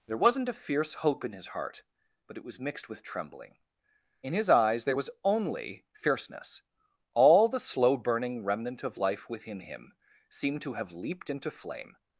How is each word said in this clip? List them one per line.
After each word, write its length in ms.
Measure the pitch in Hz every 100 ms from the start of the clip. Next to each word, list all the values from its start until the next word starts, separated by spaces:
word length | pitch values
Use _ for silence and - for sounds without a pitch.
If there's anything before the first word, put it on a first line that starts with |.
| -
There 100 | 113
wasn't 320 | 214 262 247
a 60 |
fierce 420 | - - 143 156
hope 300 | - 156 139
in 80 | 123
his 160 | 98 -
heart, 340 | - 71 - _ _ _ _ _
but 100 | 113
it 80 |
was 140 | 120 113
mixed 300 | 139 143 -
with 140 | 107
trembling. 540 | - 92 76 71 50 _ _ _ _ _ _ _
In 100 | 135
his 160 | 185 196
eyes 360 | 131 110 117
there 120 | 139
was 160 | 135 135 -
only 600 | 196 220 190 82 58 98 _
fierceness: 720 | _ 151 131 - - - - _ _ _ _ _
all 360 | 120 135 180 220
the 100 | 247
slow 380 | - 135 127 131
burning 480 | 120 117 123 123
remnant 380 | 98 104 117 127
of 140 | 131 -
life 320 | 98 101 -
within 320 | 110 113 98
him 320 | 87 62 58 _ _ _ _
seemed 320 | - 143 143
to 100 | 143
have 180 | 113 95
leaped 380 | 85 110 180 -
into 200 | 139 156
flame. 460 | - - 60 - _ _